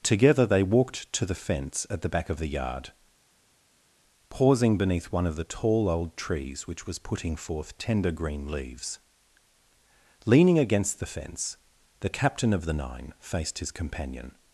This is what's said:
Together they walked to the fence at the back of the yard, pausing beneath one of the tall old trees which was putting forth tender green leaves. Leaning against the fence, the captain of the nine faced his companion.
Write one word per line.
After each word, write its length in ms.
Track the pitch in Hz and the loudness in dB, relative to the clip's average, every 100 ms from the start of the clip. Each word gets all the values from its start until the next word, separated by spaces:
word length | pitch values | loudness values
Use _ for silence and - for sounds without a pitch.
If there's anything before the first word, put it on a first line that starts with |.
Together 420 | - 104 131 151 | 2 6 6 6
they 180 | 117 98 | 6 4
walked 480 | 95 117 127 - - | 6 4 2 -4 -8
to 120 | - | -4
the 100 | 92 | -4
fence 500 | 90 - 80 69 - - | -4 -2 -4 -4 -8 -6
at 120 | 101 | -6
the 80 | 87 | -2
back 200 | 85 - | -4 -4
of 80 | 78 | -4
the 100 | 80 | -4
yard, 440 | 69 64 64 - _ _ _ _ _ _ _ _ _ _ _ _ _ _ | -4 -6 -6 -12 _ _ _ _ _ _ _ _ _ _ _ _ _ _
pausing 480 | - 135 131 120 98 | 2 4 6 4 4
beneath 360 | 98 87 - | 2 0 0
one 140 | 90 87 | -2 0
of 100 | 76 | -2
the 80 | |
tall 440 | 85 - 113 110 101 | -8 -4 0 2 2
old 280 | 82 85 - | -2 -4 -8
trees 500 | - 78 67 67 - | -6 -6 -6 -10 -12
which 200 | 82 - | -12 -10
was 120 | 82 | -12
putting 380 | - 104 87 76 | -8 -6 -4 -6
forth 420 | - 78 - - | -6 -8 -8 -10
tender 320 | - 110 90 | -2 0 0
green 400 | 80 80 73 71 | -2 -4 -6 -6
leaves. 480 | 73 64 62 - - _ _ _ _ _ _ _ _ _ _ _ _ 107 | -6 -8 -12 -12 -14 _ _ _ _ _ _ _ _ _ _ _ _ 6
Leaning 320 | 127 180 165 | 8 8 6
against 420 | 120 101 95 - | 4 2 0 -4
the 60 | - | -10
fence, 500 | - 73 - - - _ _ _ _ | -10 -12 -10 -10 -12 _ _ _ _
the 100 | 98 | -6
captain 420 | - 139 - 117 | 0 -2 0 0
of 140 | 98 80 | 2 0
the 60 | |
nine 420 | 76 65 62 71 - | -2 -4 -10 -12 -16
faced 400 | - 87 80 - | -6 -4 -4 -6
his 120 | 80 | -10
companion. 640 | - 78 - 69 65 62 _ _ | -6 -6 -6 -8 -8 -14 _ _